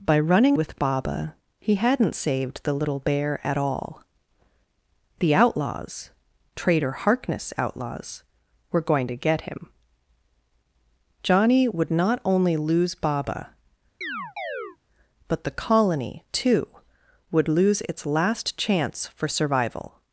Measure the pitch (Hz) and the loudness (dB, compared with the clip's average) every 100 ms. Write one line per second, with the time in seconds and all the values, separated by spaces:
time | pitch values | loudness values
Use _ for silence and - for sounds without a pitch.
0 | - 151 156 185 269 285 156 - 135 131 | 2 2 4 4 6 4 0 -2 -2 0
1 | - 147 156 - _ _ - 196 233 269 | -2 -4 -6 -10 _ _ 0 2 2 4
2 | 196 - 165 135 131 - - 143 147 139 | 2 2 -2 -2 -2 -4 -4 0 -2 -2
3 | 139 143 147 143 - 143 139 135 - - | 0 0 0 -2 -2 -2 -2 -4 -6 -12
4 | _ _ _ _ _ _ _ _ _ _ | _ _ _ _ _ _ _ _ _ _
5 | _ _ 165 147 233 - 135 - - - | _ _ 2 4 4 2 -4 -6 -10 -14
6 | - _ _ _ _ - - 165 135 135 | -16 _ _ _ _ -4 2 2 0 0
7 | 196 254 - 147 - - 127 - 120 - | 0 0 0 -6 -6 -4 -4 -4 -8 -8
8 | - - _ _ _ _ _ 175 156 147 | -12 -18 _ _ _ _ _ -2 2 0
9 | 123 123 156 156 - - - _ _ _ | 0 -2 0 0 -4 -12 -14 _ _ _
10 | _ _ _ _ _ _ _ _ _ _ | _ _ _ _ _ _ _ _ _ _
11 | _ _ - 185 226 254 254 165 160 165 | _ _ 2 4 6 4 2 0 0 2
12 | 185 247 - 185 180 156 151 165 175 - | 2 0 0 2 2 2 2 2 0 -2
13 | 156 143 131 - - _ _ _ _ _ | -2 -2 -4 -8 -10 _ _ _ _ _
14 | 1077 1077 960 784 587 440 339 339 _ _ | -10 -10 -10 -10 -8 -8 -10 -16 _ _
15 | _ _ _ 160 160 - - 220 208 151 | _ _ _ -6 -6 -10 0 2 2 0
16 | 117 - _ - 254 196 - - _ _ | -6 -12 _ -2 2 2 0 -14 _ _
17 | _ _ _ 165 156 156 196 208 - - | _ _ _ 0 2 4 4 2 -4 -6
18 | 147 151 190 233 - - - 185 127 - | -2 0 0 -2 -8 -6 0 0 0 -6
19 | - _ 151 - 151 135 117 - - _ | -14 _ -6 -2 0 0 -2 -6 -14 _
20 | _ | _